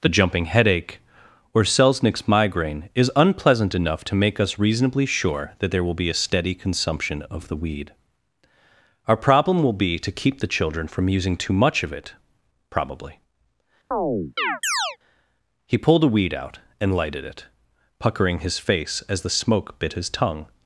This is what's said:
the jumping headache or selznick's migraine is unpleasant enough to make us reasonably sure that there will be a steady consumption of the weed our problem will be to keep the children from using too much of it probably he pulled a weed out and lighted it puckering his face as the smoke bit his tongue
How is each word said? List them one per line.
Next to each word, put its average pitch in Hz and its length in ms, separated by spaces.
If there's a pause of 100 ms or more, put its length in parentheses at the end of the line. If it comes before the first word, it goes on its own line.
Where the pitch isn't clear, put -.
the 95 80
jumping 87 360
headache 98 540 (540)
or 110 100
selznick's 127 640
migraine 87 680
is 123 200
unpleasant 139 600
enough 82 300
to - 100
make 101 240
us 101 200
reasonably 123 480
sure 73 520
that 95 140
there 90 120
will 87 100
be 85 160
a 82 60
steady 90 400
consumption 78 720
of - 240
the 85 80
weed 76 360 (1160)
our 110 80
problem 151 480
will 123 80
be 95 260
to 98 140
keep - 260
the - 80
children 80 400
from 92 220
using 92 280
too - 180
much 113 280
of 76 100
it - 200 (580)
probably 71 480 (2500)
he - 140
pulled 160 260
a 127 80
weed 92 220
out 67 240 (200)
and 98 160
lighted 73 300
it - 220 (520)
puckering 90 420
his 87 180
face - 500
as 98 140
the 90 80
smoke - 480
bit 78 160
his 90 160
tongue 78 360 (200)